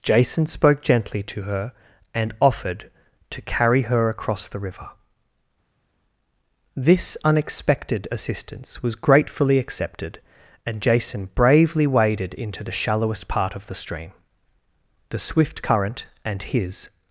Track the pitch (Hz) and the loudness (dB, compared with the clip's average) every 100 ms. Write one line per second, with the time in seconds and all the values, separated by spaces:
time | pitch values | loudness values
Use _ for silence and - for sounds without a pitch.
0 | - 113 127 - 156 - 147 143 - 120 | 4 4 4 0 -2 4 2 4 2 2
1 | 107 104 101 - 98 98 110 _ _ _ | 2 -8 -8 -8 -4 -4 -4 _ _ _
2 | _ 113 110 - 139 - 95 90 - _ | _ -6 -6 2 2 2 -6 -8 -12 _
3 | _ _ _ - - - 117 127 113 120 | _ _ _ -14 -8 0 2 2 2 0
4 | 113 110 - 101 - 101 98 - - - | 0 -2 -6 -4 -6 -8 -8 -10 -18 -18
5 | _ _ _ _ _ _ _ _ _ _ | _ _ _ _ _ _ _ _ _ _
6 | _ _ _ _ _ _ _ - 131 180 | _ _ _ _ _ _ _ -2 4 4
7 | - - 156 151 151 - - 143 - 107 | 2 0 2 2 2 -2 0 0 0 -4
8 | - 117 - 107 - - - - 123 107 | -4 -4 -4 -6 -8 -12 -10 -4 -4 0
9 | - 156 147 - 139 135 - - 85 - | 6 6 6 -2 2 2 0 -4 -4 -6
10 | 82 - _ _ - _ - 110 120 117 | -10 -12 _ _ -20 _ -8 -2 2 2
11 | - 101 95 - 123 151 160 156 147 127 | 0 -6 -6 2 6 6 6 2 2 4
12 | 110 107 92 - 110 - 107 - - 110 | 2 0 -4 -6 -8 -8 -8 -4 -2 0
13 | 110 107 - - 92 98 - 95 - 78 | 0 -2 -4 -2 -2 -6 -10 -8 -6 -8
14 | 82 _ _ _ _ _ _ _ _ _ | -10 _ _ _ _ _ _ _ _ _
15 | _ 107 - - 156 - - 110 101 120 | _ -4 0 2 0 -2 0 0 0 -6
16 | - _ 110 98 - 120 90 95 - _ | -16 _ -8 -8 -4 -2 -2 -8 -10 _
17 | _ | _